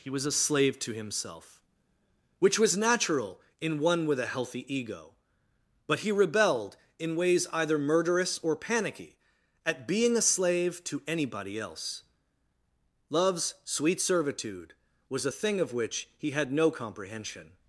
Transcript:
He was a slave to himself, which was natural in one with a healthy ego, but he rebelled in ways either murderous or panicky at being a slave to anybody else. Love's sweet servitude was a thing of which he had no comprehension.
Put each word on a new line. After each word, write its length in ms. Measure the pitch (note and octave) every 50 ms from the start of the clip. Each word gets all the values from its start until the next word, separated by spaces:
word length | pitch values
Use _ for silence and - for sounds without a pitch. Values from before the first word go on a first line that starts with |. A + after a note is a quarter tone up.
He 80 | _ C3+
was 160 | C3 C#3 C3+
a 60 | D3
slave 480 | C#3 - - - D3+ C#3 C#3 C3+ C3 -
to 140 | - A#2+ A2
himself, 680 | A2 G#2+ G#2 - - - G#2 E2 E2 - - - - _ _ _ _ _ _ _ _ _ _ _ _ _ _ _ _
which 180 | F3 F#3+ F#3+
was 180 | G3+ A3+ G3+ F3
natural 640 | G3 A3 A3+ A#3+ A#3 - - D#3+ C3+ A2 F#2+ F2+ - _ _ _ _
in 200 | D#3+ D#3+ D#3 D3
one 280 | C#3+ E3+ F3 E3+ D#3+
with 120 | D3+ D3 B2
a 60 | A#2
healthy 400 | A2+ A#2+ C3+ B2 - - B2 C3
ego, 460 | - C#3 C3+ B2 G#2+ F#2+ E2 D#2 D#2+ _ _ _ _ _ _ _ _ _ _ _ _ _ _ _
but 140 | - D3+ C#3+
he 120 | - G#3+
rebelled 640 | G#3 G3+ G3+ E3+ C#3+ G#3+ G#3+ F#3 C#3+ A#2 G#2 F#2+ - _ _ _ _
in 180 | - D#3+ E3 D#3+
ways 320 | E3 F3+ F3+ F3+ E3+ - - -
either 240 | D#3+ D#3+ D3+ D#3
murderous 640 | D3+ C#3+ C#3+ D#3 E3 E3+ E3+ F3 F3+ F#3 F3+ - -
or 160 | - E3 D3+
panicky 600 | - - - A3+ A#3 G3+ D3+ - - F2 - _ _ _ _ _ _ _ _ _ _ _
at 240 | D#3+ E3 C#3+ A#2+
being 300 | A2+ F3+ G#3+ A#3 A#3+ A#3+
a 40 | A3+
slave 600 | - - - - F#3 F3+ F3 F3 F3 F3 E3+ - _
to 180 | - D3 C#3+ -
anybody 520 | - E3 E3+ D3 A#2+ G#2+ G2+ G2 G2 G2+ A2
else. 420 | G#2+ F2+ D#2 - - - - - _ _ _ _ _ _ _ _ _ _ _ _ _ _ _ _ _ _ _ _ _ _
Love's 420 | C#3+ E3 F#3 F#3+ F#3 E3 - - - _ _
sweet 380 | - - - C#3 E3 F#3 E3+
servitude 720 | - - F#3 F3 D3+ C#3+ B2 - - A2 G2 F2+ E2 D#2+ - _ _ _ _ _ _
was 160 | _ C3 C3 A2
a 80 | C3+
thing 300 | - - - G#3+ G#3 F#3+
of 140 | D#3+ A#2+ A#2
which 340 | A#2+ A2+ G#2 - - - _ _
he 140 | _ - D3+
had 200 | C3 D3 D3 B2+
no 200 | C3+ D3+ D#3+ D#3+
comprehension. 800 | D#3+ - B2 A2 F#2+ A2 G2 F#2+ A2 A2 G#2 - - F#2 D#2+ D#2 F2+ _ _